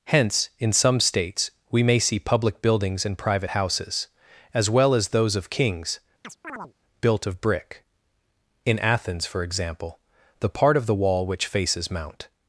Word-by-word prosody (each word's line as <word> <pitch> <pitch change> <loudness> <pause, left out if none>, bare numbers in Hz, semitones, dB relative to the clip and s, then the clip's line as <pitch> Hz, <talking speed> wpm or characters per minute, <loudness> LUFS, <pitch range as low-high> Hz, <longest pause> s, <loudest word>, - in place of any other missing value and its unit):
Hence 125 -9 +3
in 110 -2 -1
some 125 +4 +5
states - - +1 0.2
we 120 0 +3
may 120 0 +5
see 110 -1 +2
public 115 -3 0
buildings 100 -4 +1
and 100 -3 -4
private 100 -2 -2
houses, 95 -4 -2 0.5
as 110 -2 +2
well 130 +3 +5
as 105 -6 +1
those 110 -2 +1
of 95 -4 -5
kings, 90 -12 -2 1.0
built 110 -3 +1
of 95 -3 -6
brick: - - -3 0.8
in 115 -2 +2
Athens, 105 -7 0
for 90 -3 -5
example, 85 -2 -6 0.4
the - - -1
part 145 +2 +4
of 135 -6 0
the 110 -3 +1
wall 95 -2 +1
which 95 -1 -2
faces 90 -3 -1
Mount. 80 -5 -10
105 Hz, 160 wpm, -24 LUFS, 95-115 Hz, 1.0 s, some